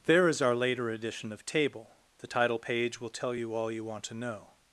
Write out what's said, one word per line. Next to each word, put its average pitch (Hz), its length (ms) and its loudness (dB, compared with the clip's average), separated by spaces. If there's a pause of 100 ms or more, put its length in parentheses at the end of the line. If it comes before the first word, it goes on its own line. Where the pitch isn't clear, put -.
There 175 220 6
is 147 140 2
our 123 140 6
later 123 340 0
edition 110 420 -6
of 104 140 -12
table; 135 460 0 (260)
the - 100 -14
title 120 300 2
page 120 420 -2
will 117 120 -10
tell 123 240 -4
you 117 200 -6
all 113 160 -2
you 113 140 -6
want 107 220 -10
to - 80 -12
know.' 113 340 -8 (260)